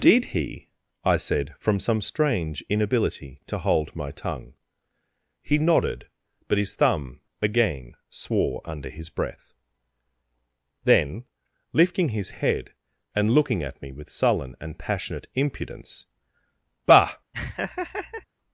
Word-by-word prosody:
"Did 245 +2 +7
he?" 80 -6 -4 0.3
I - - +4
said 70 +1 0
from 105 -2 +1
some 110 +1 +1
strange 100 - 0
inability 105 - 0
to - - -4
hold 75 -1 +1
my 70 - -4
tongue. - - -7 0.9
He 150 0 +2
nodded, 165 +2 +2 0.4
but 105 - +2
his 100 0 +1
thumb 70 -13 +1 0.2
again, 105 - 0
swore - - 0
under 75 -4 -7
his 80 0 -10
breath: - - -5 1.3
then 95 - +4 0.5
lifting 175 0 +4
his 105 -4 -3
head - - 0 0.4
and 105 +1 +2
looking 130 - +3
at 70 -3 -7
me 70 - -9
with 75 +3 -12
sullen 65 -1 +1
and 80 0 -9
passionate - - -4
impudence 140 +2 -3 0.8
"Bah! - - +9
100 Hz, 115 wpm, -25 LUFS, 75-120 Hz, 1.3 s, Bah